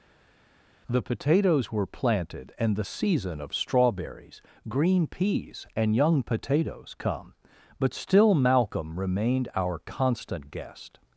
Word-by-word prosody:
The 125 +1 +1
potatoes 155 - +2
were 105 -3 -1
planted, 105 -10 -3
and 110 -3 +1
the 105 - -2
season 95 - -2
of 75 - -8
strawberries, 125 -9 0 0.2
green 160 +8 +2
peas, 195 +6 -3
and 110 -1 +2
young 145 0 +3
potatoes 140 +8 -2
come, - - -5 0.4
but 130 - 0
still 205 +1 +5
Malcolm 120 - +2
remained 110 +7 0
our 90 -2 -1
constant 90 - -3
guest. - - -12
125 Hz, 120 wpm, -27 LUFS, 100-145 Hz, 0.4 s, still